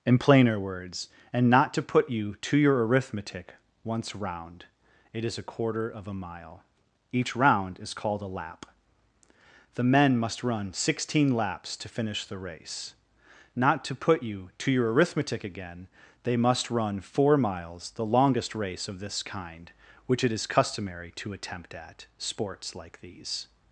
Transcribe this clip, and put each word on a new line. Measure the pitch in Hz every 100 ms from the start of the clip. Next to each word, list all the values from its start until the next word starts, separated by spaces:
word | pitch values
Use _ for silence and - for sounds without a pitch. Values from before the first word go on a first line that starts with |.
"In | - 123
plainer | - 135 123 107
words, | 98 92 92 85 - _ _
and | 123 123
not | 123 139
to | -
put | 143 156 151
you | 117 104 101
to | - 143
your | 143 135
arithmetic | 113 131 127 104 - 92 - - _ _
once | 110 113 110
round | 98 98 85 85 87 - _ _ _ _
it | 113
is | 117 117
a |
quarter | - - 113 110 113
of | 107 98
a |
mile. | 98 87 85 82 85 _ _ _ _ _
Each | 123 120
round | 113 139 107 92 90
is | 107
called | - 110 104
a | 101
'Lap.' | 92 82 85 - _ _ _ _ _ _ _ _ - _
The | -
men | 123 135 143 123
must | 113 -
run | 123 110 98
sixteen | - - 151 - 156 143
Laps | 117 101 85 - -
to | -
finish | - 110 104
the | - 98
race. | 92 80 - - - _ _ _ _ - _
Not | - 131 156
to | - 135
put | - 160
you | 113 101 90 -
to | -
your | 131 117
arithmetic | 120 170 - 135 113
again, | 104 92 90 87 92 _ - _
they | - 120
must | 120 123 -
run | 117 107 101
four | - - 139 147
miles | 110 90 85 87 -
the | - 110
longest | 120 139 120 -
race | 110 98 90 -
of | 92
this | 101 -
kind | - 104 87 82 85 _ - - -
which | 127
it | 123
is | 110 -
customary | - 127 - 98 87 85 -
to | 107
attempt | 95 - 92 73
at | 85 80 - - _
Sports | - - 104 87 - 92
like | 82 -
these." | 87 90 - - - _ _